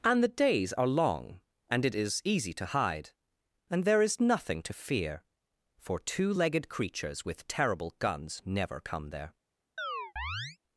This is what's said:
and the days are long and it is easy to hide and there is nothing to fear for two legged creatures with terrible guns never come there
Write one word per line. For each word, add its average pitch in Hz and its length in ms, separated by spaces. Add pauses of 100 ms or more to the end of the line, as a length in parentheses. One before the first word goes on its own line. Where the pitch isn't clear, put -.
and 240 200
the 240 40
days 185 460
are 127 140
long 95 540 (280)
and 120 160
it 104 100
is 104 280
easy 143 300
to 95 120
hide 90 460 (580)
and 175 160
there 214 160
is 214 180
nothing 208 440
to - 100
fear 82 500 (540)
for - 220
two 196 340
legged 165 380
creatures - 560
with - 220
terrible 92 520
guns 80 460
never 95 360
come 76 280
there 76 240 (1400)